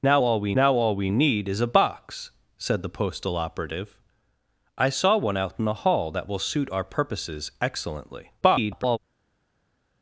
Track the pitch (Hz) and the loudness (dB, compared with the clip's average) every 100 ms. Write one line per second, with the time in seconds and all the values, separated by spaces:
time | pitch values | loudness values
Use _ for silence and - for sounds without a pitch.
0 | 135 143 123 113 101 98 139 123 113 101 | 4 4 4 2 2 4 4 4 2 2
1 | 95 107 151 107 98 98 120 196 151 85 | 2 4 4 2 -2 -2 2 4 2 -2
2 | - - - _ _ _ - 104 87 - | -16 -16 -16 _ _ _ -2 -2 -2 -4
3 | 101 - 95 87 82 - 80 82 101 _ | -4 -2 -4 -2 -4 -6 -6 -6 -8 _
4 | _ _ _ _ _ _ _ - 131 - | _ _ _ _ _ _ _ -2 -2 2
5 | 190 214 117 98 95 - 107 104 185 151 | 2 2 0 0 -2 -2 -2 0 0 2
6 | 82 85 - 98 - 147 143 95 92 - | 0 -4 -4 -6 -2 -4 -2 -4 -4 -4
7 | 147 104 - 76 - _ 131 - 85 76 | -4 -4 -8 -10 -12 _ -4 -4 -8 -8
8 | - 65 - _ 185 147 107 - - 117 | -10 -16 -16 _ 2 2 0 -2 -2 -2
9 | _ _ _ _ _ _ _ _ _ _ | _ _ _ _ _ _ _ _ _ _